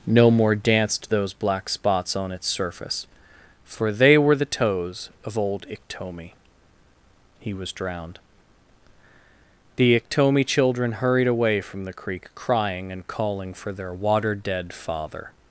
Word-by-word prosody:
No 115 Hz, +1 st, +8 dB
more 110 Hz, -1 st, +4 dB
danced 110 Hz, 0 st, +1 dB
those 100 Hz, -3 st, 0 dB
black 100 Hz, -2 st, -3 dB
spots 90 Hz, -1 st, 0 dB
on 95 Hz, -1 st, -4 dB
its 90 Hz, 0 st, -7 dB
surface, -, -, -3 dB, 0.6 s
for 110 Hz, -1 st, -3 dB
they 130 Hz, +8 st, +8 dB
were 150 Hz, 0 st, +6 dB
the 145 Hz, 0 st, -1 dB
toes 95 Hz, -9 st, -2 dB
of 110 Hz, +1 st, -8 dB
old 100 Hz, -3 st, -3 dB
Iktomi. 85 Hz, -2 st, -12 dB, 1.0 s
He 105 Hz, -, -8 dB
was 95 Hz, -1 st, -7 dB
drowned. 85 Hz, -2 st, -8 dB, 1.6 s
The 125 Hz, -2 st, +6 dB
Iktomi 140 Hz, +3 st, +3 dB
children 125 Hz, -3 st, +1 dB
hurried 125 Hz, +1 st, +2 dB
away 115 Hz, -4 st, +2 dB
from 95 Hz, +1 st, -11 dB
the 95 Hz, -, -10 dB
creek, 90 Hz, 0 st, -9 dB
crying 100 Hz, -6 st, -2 dB
and 95 Hz, -1 st, -12 dB
calling 100 Hz, -4 st, -5 dB
for 100 Hz, +3 st, -9 dB
their 95 Hz, -2 st, -9 dB
water 105 Hz, +3 st, 0 dB
dead 95 Hz, -3 st, -6 dB
father. 80 Hz, -3 st, -8 dB
105 Hz, 140 wpm, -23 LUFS, 95-115 Hz, 1.6 s, No